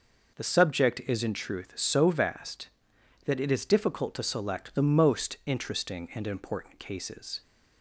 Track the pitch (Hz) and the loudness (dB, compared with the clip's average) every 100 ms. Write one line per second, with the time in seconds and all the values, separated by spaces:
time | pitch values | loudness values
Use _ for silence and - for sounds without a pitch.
0 | _ _ _ - - - 170 139 127 117 | _ _ _ -10 0 4 4 6 2 2
1 | - 117 113 101 - 92 90 - - 139 | -4 -2 0 -4 -4 -6 -8 -6 0 4
2 | 170 156 92 - - - - _ _ _ | 4 4 -2 -2 -14 -14 -18 _ _ _
3 | _ _ - 131 139 127 - 202 180 - | _ _ -4 -2 0 0 4 2 2 -2
4 | 139 - - 120 101 92 - - 147 147 | -6 -4 -4 -4 -4 -4 -4 0 4 6
5 | 156 117 - - - 131 - 101 - 90 | 6 4 -4 -8 -6 -4 -4 -6 -6 -8
6 | 85 113 104 98 - 98 - - - 98 | -8 -6 -6 -6 -6 -8 -8 -20 -10 -8
7 | - - - - _ _ _ _ | -8 -12 -12 -14 _ _ _ _